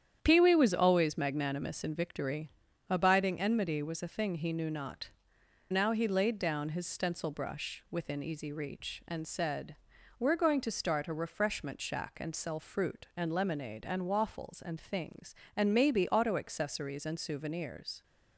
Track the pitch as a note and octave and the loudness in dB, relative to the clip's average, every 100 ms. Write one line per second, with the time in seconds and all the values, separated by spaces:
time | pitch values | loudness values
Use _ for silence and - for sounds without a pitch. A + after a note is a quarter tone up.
0 | _ _ - E4+ F4 E4+ A#3+ E3+ F#3 F3+ | _ _ 6 8 10 8 6 6 6 6
1 | D#3 - C#3+ D3 C#3+ C#3 D#3 D3+ D#3 D#3 | 4 0 -2 0 0 0 -4 -4 -6 -4
2 | E3+ - C3+ D3+ D#3 _ _ _ _ F3+ | -6 -4 -4 -4 -8 _ _ _ _ 2
3 | F#3 F#3+ F#3+ F3+ G3+ A3+ F3 D3+ D3 E3 | 4 4 2 0 0 2 0 -2 -2 -6
4 | E3+ - G#3+ E3+ E3 E3 D#3+ D#3 C3+ - | -6 -4 -2 -2 -2 0 -2 -2 -6 -10
5 | - _ _ _ _ _ _ F#3 G#3 A3 | -16 _ _ _ _ _ _ 0 2 2
6 | A3+ F#3+ G#3 G#3 E3+ D3+ D3+ D#3+ F3 - | 2 2 2 0 -2 0 -2 -4 -6 -4
7 | F3+ E3+ D#3+ D3 B2+ D3+ - - _ E3+ | -4 -2 -4 -4 -6 -6 -8 -10 _ -6
8 | D#3+ C#3+ D3 D3+ D3+ D3 C#3+ - - - | -4 -6 -6 -6 -8 -6 -8 -8 -10 -12
9 | - E3 D#3+ - E3 C#3 C3+ D3+ _ - | -8 -8 -6 -4 -2 -4 -8 -16 _ -20
10 | - - B3 D#4+ E4 C#4+ A#3 - F3+ D3+ | -20 -2 0 4 4 2 -2 -4 0 0
11 | D3 D#3 E3 - G#3 - C#3+ - - C3+ | -2 -4 -6 0 0 0 -6 -6 -6 -6
12 | - - D#3+ - E3 D#3 - - F3+ - | -6 -8 -8 -6 -6 -8 -6 -2 -2 -2
13 | - - E3+ E3+ G3 D3 B2 G#2+ A2 F#3 | -14 -4 -2 0 0 -2 -4 -8 -4 -4
14 | F3+ G3+ A3 - - - - D#3+ - F#3+ | 0 0 0 -4 -12 -10 -8 -8 -4 -6
15 | D#3 - - - - - G#3 G#3+ D4 A3 | -6 -12 -18 -20 -10 0 4 6 4 4
16 | F3+ G#3+ A#3 F3 - - C#3+ - C#3 C#3 | 2 2 2 0 -4 -6 -6 -4 -6 -6
17 | D#3 D#3+ - D3 D3+ E3+ C#3+ D2+ - - | -6 -6 -4 -4 -4 -4 -6 -8 -12 -14
18 | _ _ _ | _ _ _